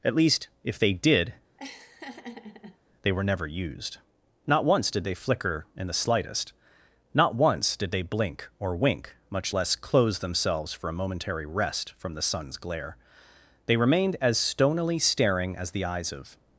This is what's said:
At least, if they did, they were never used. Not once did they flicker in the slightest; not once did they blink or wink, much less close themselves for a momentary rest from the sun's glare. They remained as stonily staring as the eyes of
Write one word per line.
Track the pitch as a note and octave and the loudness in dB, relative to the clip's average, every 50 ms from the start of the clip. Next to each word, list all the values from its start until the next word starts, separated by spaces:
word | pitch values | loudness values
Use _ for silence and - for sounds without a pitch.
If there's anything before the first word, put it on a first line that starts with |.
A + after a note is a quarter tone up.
| - | 0
At | B2+ A#2 | 2 4
least, | D#3+ D#3+ D#3 - - - _ _ _ _ | 4 4 4 4 2 -2 _ _ _ _
if | A#2 G#2+ - | -6 0 2
they | A2+ G2+ F#2+ | 2 2 2
did, | F2+ - D#3 D3 F#2+ F2 - - - _ _ _ _ C4+ C4+ - - - - - - D#4 C#4 - - - A#3+ A#3 A#3 - G#3+ - - - G#3+ - _ _ _ _ _ | 4 4 6 6 6 4 0 -6 -16 _ _ _ _ -14 -14 -14 -18 -20 -20 -18 -16 -16 -14 -14 -14 -16 -14 -16 -14 -18 -18 -20 -18 -20 -20 -20 _ _ _ _ _
they | _ G2 | _ 0
were | F#2 F#2 G2 | 0 2 2
never | G2+ G2 F2+ E2 | 0 0 0 -2
used. | D2+ D#2 F2+ F2+ D#2 - - - - - - _ _ _ _ _ _ _ _ _ | -6 -4 -4 -4 -4 -6 -8 -10 -10 -10 -12 _ _ _ _ _ _ _ _ _
Not | - D3 D3 A2+ | 0 2 2 4
once | D3 F#3+ F#3+ - - | 4 2 2 2 0
did | - G#2 E2+ | -2 -2 -2
they | G2 F2+ | -2 -6
flicker | - - C3 B2 - - F#2+ D#2+ D#2 - _ _ | -4 0 -2 -2 0 0 -4 -4 -4 -8 _ _
in | - F#2+ | -8 -6
the | F2+ | -4
slightest; | F2 - - A#2 A#2 G#2+ E2+ - - - - - _ _ _ _ _ _ _ _ _ _ _ _ - | -2 -2 0 2 2 0 0 -2 -6 -6 -8 -8 _ _ _ _ _ _ _ _ _ _ _ _ 2
not | C#3 E3 - A2+ | 4 4 4 4
once | A#2 D3+ D#3 G#2+ C#2+ - - - | 2 2 2 4 2 0 -2 -2
did | - G#2 F2 | -2 -4 -2
they | G2 F#2 | 0 -2
blink | F#2 F2+ - G#2+ A2 F2 - - - - _ _ | -2 -2 0 0 0 -2 -2 -10 -16 -18 _ _
or | G2+ F#2 F2+ | -4 -4 0
wink, | E2+ A#2+ C#3 F2+ - - - - _ _ _ | 2 2 2 2 0 -6 -16 -20 _ _ _
much | F#2+ F#2+ - - G2+ | -6 -4 -4 0 0
less | F#2+ F2 - - | 0 0 0 -2
close | - - - - C#3 A#2+ A2 G2 - | -4 -2 4 4 6 6 6 2 -2
themselves | - F2+ E2+ - - G2 E2+ D#2 D#2 - - | -4 -2 -2 0 0 0 0 0 -2 -6 -8
for | - - E2 | -6 -6 -4
a | D#2+ F2 | -4 -2
momentary | F#2+ F#2+ F#2 E2+ - G#2 F2+ D#2+ D2+ | -4 -4 -4 -4 -4 -4 -4 -6 -6
rest | D2+ D#2 G2+ G2+ D#2 - - - - - _ | -4 -2 -2 -2 -2 -2 -6 -8 -8 -14 _
from | - F2+ D#2+ | -10 -8 -6
the | D#2 - | -4 -2
sun's | - - F2 D#2 C2 - | -2 -2 -4 -6 -8 -12
glare. | - - F2+ E2+ D#2+ C#2 D#2+ - _ _ _ _ - - - - - - _ _ _ _ | -10 -8 -6 -6 -6 -6 -10 -12 _ _ _ _ -20 -20 -20 -20 -20 -20 _ _ _ _
They | - A#2 | 2 2
remained | A#2 A#2 B2 D#3 F#3 F#3+ F#3+ F#3 - | 4 6 4 4 4 2 0 0 0
as | C3+ B2 A2+ - | 0 2 2 2
stonily | - - - - C3+ C#3+ D#3+ E3+ E3+ E3 E3+ | -2 -2 2 2 2 2 2 0 -2 -2 -2
staring | D#3+ - - - - B2 G2+ F#2+ F#2 F2+ F#2 F2+ | 0 0 0 2 4 2 4 4 2 0 -2 -4
as | E2+ F2+ F2 | -6 -8 -6
the | - G2+ F#2 | -4 -4 -2
eyes | F2 F2 F2+ E2+ - | -2 -2 -4 -4 -6
of | - C#2 C2 - - _ _ _ _ | -8 -8 -12 -16 -20 _ _ _ _